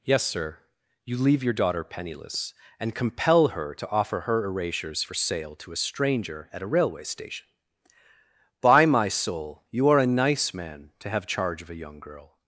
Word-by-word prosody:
Yes, 135 Hz, 0 st, +3 dB
sir. 80 Hz, -12 st, -3 dB, 0.5 s
You 125 Hz, 0 st, -5 dB
leave 135 Hz, +1 st, +3 dB
your 120 Hz, -1 st, +1 dB
daughter 90 Hz, -5 st, 0 dB
penniless, 85 Hz, 0 st, -7 dB, 0.3 s
and 115 Hz, 0 st, -5 dB
compel 155 Hz, +6 st, +4 dB
her 75 Hz, -1 st, -7 dB
to -, -, -9 dB
offer 105 Hz, 0 st, -1 dB
her 115 Hz, -1 st, 0 dB
erasures 85 Hz, -5 st, -3 dB
for -, -, -5 dB
sale 75 Hz, -1 st, -2 dB
to 85 Hz, -, -15 dB
a -, -, -10 dB
stranger 115 Hz, -, -2 dB
at -, -, -9 dB
a -, -, -6 dB
railway -, -, +1 dB
station. -, -, -8 dB, 1.1 s
By 135 Hz, +5 st, +9 dB
my 115 Hz, -10 st, +4 dB
soul, 80 Hz, -3 st, -4 dB
you 130 Hz, +5 st, +3 dB
are 145 Hz, -1 st, +8 dB
a 130 Hz, -, +4 dB
nice 130 Hz, +3 st, +2 dB
man 75 Hz, -5 st, -12 dB
to -, -, -10 dB
have -, -, -3 dB
charge 85 Hz, -3 st, -3 dB
of 85 Hz, -, -17 dB
a 85 Hz, 0 st, -11 dB
young 75 Hz, -1 st, -14 dB
girl. 75 Hz, -1 st, -18 dB
100 Hz, 185 wpm, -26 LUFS, 80-130 Hz, 1.1 s, By